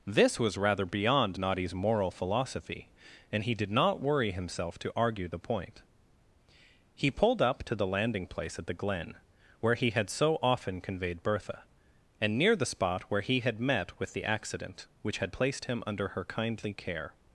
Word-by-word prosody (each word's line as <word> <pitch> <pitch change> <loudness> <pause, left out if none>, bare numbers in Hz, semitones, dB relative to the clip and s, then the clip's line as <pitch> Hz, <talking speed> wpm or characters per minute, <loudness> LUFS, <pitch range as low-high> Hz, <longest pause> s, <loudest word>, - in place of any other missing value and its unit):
This 130 - +5
was 110 -5 +1
rather 100 0 +3
beyond 105 +1 +3
Noddy's 95 -1 -1
moral 100 -1 +1
philosophy, 120 +9 -3 0.4
and 105 0 0
he 120 -1 +1
did 105 -2 -3
not 190 - +4
worry 135 -6 +2
himself 90 0 -6
to - - -5
argue 115 -5 +1
the 85 0 -8
point. - - -5 1.1
He 140 - +2
pulled 220 - +4
up 125 +4 +2
to 120 - -2
the 105 -3 0
landing 100 0 0
place - - -7
at - - -9
the - - -4
Glen, - - -4 0.4
where 115 +1 +4
he 120 0 +2
had 110 -5 +1
so 155 +7 +3
often 120 -8 +1
conveyed 90 -3 -5
Bertha, 105 -3 -2 0.6
and 105 +2 +2
near 220 +9 +7
the - - 0
spot 90 +1 0
where 100 0 -1
he 130 +2 +2
had 120 -3 -1
met 135 0 0
with - - -5
the - - -4
accident - - -4 0.2
which - - -2
had 95 -2 -3
placed 130 +7 0
him 125 -2 -3
under 100 -2 -2
her 95 0 -6
kindly 110 0 -4
care. 80 -6 -7
105 Hz, 185 wpm, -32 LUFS, 95-125 Hz, 1.1 s, near